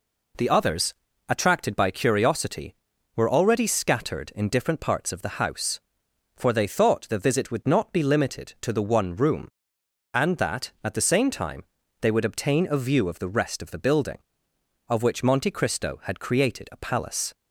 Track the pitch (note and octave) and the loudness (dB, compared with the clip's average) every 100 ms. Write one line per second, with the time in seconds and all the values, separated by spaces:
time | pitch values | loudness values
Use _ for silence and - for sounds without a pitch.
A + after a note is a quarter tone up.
0 | _ _ _ - A#2+ F#3 A2 E2 - - | _ _ _ -4 2 2 2 -2 -6 -6
1 | _ _ - - F#3 F3 - G#2 G2 - | _ _ -6 0 2 0 -2 0 -2 2
2 | A#2+ G#2 A#2+ D#3+ - - C#2+ _ _ _ | 2 4 2 2 -4 -6 -12 _ _ _
3 | _ - A2+ C3 G3 A#3 A3 - - B2+ | _ -2 2 4 4 2 0 0 0 0
4 | - D2 D2 - G#2 B2+ - D#3+ - G2+ | -2 -8 -8 -4 0 0 0 -2 -2 -2
5 | - F2+ G#2 - G2+ - - - _ _ | -2 -8 -8 -4 -4 -2 -6 -6 _ _
6 | _ _ _ _ B2+ A2+ G2+ - A3+ - | _ _ _ _ 0 2 0 4 4 4
7 | - G#2+ C3+ B2+ A2+ A2+ C3 F#3 - F3+ | -2 0 0 0 -2 -2 2 0 0 -2
8 | C#3+ D3 C3+ - - - - G#2+ G#2 A2+ | 2 2 0 -4 -14 -8 -4 -2 2 2
9 | F#2 F2 D3 F2+ - _ _ _ _ _ | 2 0 0 0 -8 _ _ _ _ _
10 | _ A#2+ D#3 F3+ E2+ A2+ - _ A2 A2 | _ 0 0 0 -2 -2 -8 _ -4 -2
11 | - F3+ C4+ - E2 C#2 - _ _ _ | 2 2 2 -2 -6 -6 -16 _ _ _
12 | A#2 A2 G#2+ - D3 D3 F#3 C#3+ B2 C#3 | 0 2 0 -2 0 2 2 0 2 2
13 | F2+ D#2+ F#2 A2 G2 - E2 E2+ B2 D3+ | 2 -2 -2 -2 -2 -6 -10 -2 2 2
14 | B2 - _ _ _ _ _ _ _ A#2 | 0 -8 _ _ _ _ _ _ _ 2
15 | A#2+ - B2 C3+ G3+ - C#3+ - D#2 C2+ | 2 2 2 2 0 -2 -2 -2 -4 -6
16 | - G2 - B2 C3+ - - - - A#2+ | -8 -8 -2 2 0 -2 -18 -14 -4 -4
17 | - - - - _ | -4 -6 -8 -10 _